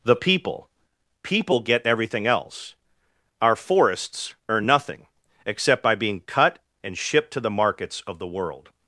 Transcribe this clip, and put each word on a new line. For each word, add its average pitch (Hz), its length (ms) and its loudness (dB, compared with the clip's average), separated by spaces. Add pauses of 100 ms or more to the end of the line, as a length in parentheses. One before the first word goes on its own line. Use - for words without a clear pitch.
The 123 120 6
people 180 520 -2 (540)
people 190 380 0
get 117 260 0
everything 113 400 0
else. - 480 -2 (680)
Our 113 160 4
forests - 800 0 (160)
earn 110 180 0
nothing 143 420 0 (380)
except 123 380 0
by 110 120 4
being 101 260 -4
cut - 380 0 (220)
and 92 160 -10
shipped - 360 0
to 131 80 -4
the 113 100 -2
markets 101 560 -2
of 87 120 -12
the 92 80 -10
world. 85 420 -8 (180)